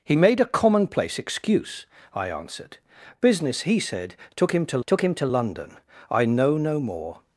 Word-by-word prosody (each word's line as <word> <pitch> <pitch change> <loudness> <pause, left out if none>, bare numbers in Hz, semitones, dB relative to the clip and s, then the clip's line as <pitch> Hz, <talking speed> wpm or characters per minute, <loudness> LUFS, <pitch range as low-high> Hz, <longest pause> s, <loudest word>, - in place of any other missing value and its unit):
"He 150 - +1
made 195 - +6
a 250 - +5
commonplace 210 -4 +1
excuse," 415 -1 -2 0.3
I - - -4
answered. - - -12 0.4
"Business, 175 - +2
he 210 +7 +1
said, 90 - -6 0.2
took 180 0 +1
him 170 -2 +1
to 135 -3 -3
took 190 +1 +2
him 185 -2 +1
to 145 -3 -2
London. 120 -8 -3 0.3
I 120 - +3
know 130 +5 +3
no 155 -1 -1
more." 85 - -8
155 Hz, 170 wpm, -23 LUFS, 125-200 Hz, 0.4 s, made